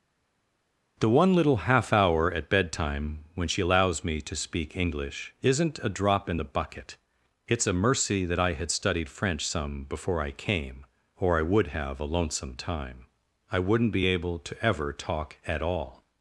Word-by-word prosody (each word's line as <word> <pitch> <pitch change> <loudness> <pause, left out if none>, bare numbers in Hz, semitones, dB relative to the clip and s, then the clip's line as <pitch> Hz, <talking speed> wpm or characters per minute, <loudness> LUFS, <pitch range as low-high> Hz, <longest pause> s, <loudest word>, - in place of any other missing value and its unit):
The 115 - +4
one 165 +11 +7
little 155 -7 +5
half 125 +1 +3
hour 90 -5 +5
at 80 -3 -5
bedtime 75 -5 0 0.2
when 90 -3 -2
she 80 - 0
allows 90 0 +3
me 80 -3 -3
to - - -9
speak 80 0 -4
English 75 -6 -4
isn't 155 +4 +2
a 110 - -2
drop 100 0 +1
in 85 -3 -2
the 80 - -3
bucket. - - -7 0.5
It's 115 +1 +2
a 105 - +2
mercy 100 -1 +2
that 85 0 -2
I 90 -1 +2
had 85 -2 -6
studied 85 -6 0
French - - -2
some 70 -1 -4
before 85 +2 -3
I 70 - -5
came, 70 -1 -4 0.3
or 90 -2 +2
I 80 - +3
would 100 +7 +3
have 70 -4 -6
a 75 - -4
lonesome 75 -5 -2
time. 65 -3 -8 0.4
I 90 - -1
wouldn't 110 +4 +2
be 95 -1 +2
able 90 -2 +1
to - - -6
ever 75 -2 +1
talk 75 +2 -6
at - - -3
all." 90 +3 -4
85 Hz, 180 wpm, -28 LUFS, 75-100 Hz, 0.5 s, one